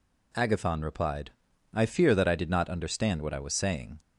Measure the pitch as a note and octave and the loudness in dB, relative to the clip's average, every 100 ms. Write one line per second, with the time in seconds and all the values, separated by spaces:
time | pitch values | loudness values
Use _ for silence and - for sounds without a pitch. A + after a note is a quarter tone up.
0 | _ _ _ - A#2+ G#2+ F#2+ D#2+ D#2 - | _ _ _ -2 0 2 0 -2 -4 -2
1 | D#2+ D2 D2 _ _ _ _ A2 A2+ - | -2 -2 -10 _ _ _ _ 0 0 4
2 | E3+ F#2+ F2+ E2+ E2 F2+ F2 F2 D#2 - | 4 6 4 2 0 0 0 -4 -6 -2
3 | A2 E2 D2+ C#2 C#2 - G2 D#2 A1 D2+ | 0 0 -4 -6 -4 -2 -2 -4 -8 -16
4 | _ | _